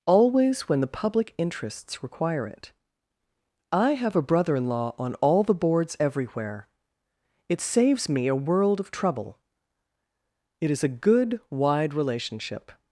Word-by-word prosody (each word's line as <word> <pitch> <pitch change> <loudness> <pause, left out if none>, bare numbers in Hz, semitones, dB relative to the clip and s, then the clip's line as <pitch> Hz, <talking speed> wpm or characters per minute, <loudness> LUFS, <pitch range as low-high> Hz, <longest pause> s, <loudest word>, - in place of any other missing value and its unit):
Always 255 +8 +5
when 150 -4 0
the 135 -1 -4
public 220 +1 -1
interests 165 -10 -6
require 145 0 -4
it. 105 - -17 1.0
I 255 +6 +3
have 240 -8 -2
a 170 - +4
brother 165 +1 +2
in 125 -2 -1
law 120 -1 -3
on 125 0 -5
all 170 +9 +4
the 215 0 +3
boards 165 -2 0
everywhere. 115 -8 -4 0.8
It 175 - -1
saves 250 -1 +2
me 135 -3 0
a 135 0 -1
world 195 +5 +2
of 195 - -7
trouble.' - - -4 1.2
'It 160 -2 -1
is 145 +1 -1
a 130 -4 -1
good 235 - +3
wide 145 +2 +1
relationship.' 120 -6 -5
160 Hz, 145 wpm, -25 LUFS, 130-205 Hz, 1.2 s, Always